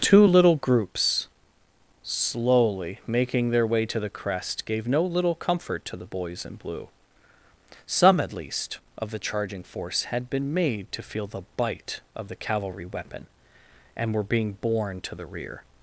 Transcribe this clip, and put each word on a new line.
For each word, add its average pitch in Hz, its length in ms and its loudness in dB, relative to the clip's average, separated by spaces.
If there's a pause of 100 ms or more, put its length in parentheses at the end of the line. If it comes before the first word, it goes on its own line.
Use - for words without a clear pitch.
Two 208 240 10
little 175 320 8
groups - 720 0 (760)
slowly 117 1040 2
making 120 440 0
their 117 160 4
way 113 180 2
to 110 160 -4
the 104 80 -4
crest - 560 -6
gave 110 240 -4
no 147 160 2
little 175 300 0
comfort 165 500 -2
to - 120 -8
the 95 100 -10
boys 87 420 -6
in 107 80 -10
blue. 80 320 -8 (1000)
Some, 185 320 6
at 107 160 -4
least, - 460 -8 (180)
of 107 140 -6
the 110 80 -6
charging 101 440 -4
force - 480 -6
had 123 180 -4
been 139 240 -2
made 127 400 0
to - 100 -8
feel 104 240 -6
the - 160 -8 (140)
bite 113 420 -4 (160)
of 101 140 -8
the 95 80 -10
cavalry 98 520 -4
weapon, - 380 -10 (720)
and 113 180 -2
were 104 80 0
being 107 380 0
borne 107 420 -2
to - 120 -10
the 87 100 -10
rear. 78 380 -12 (200)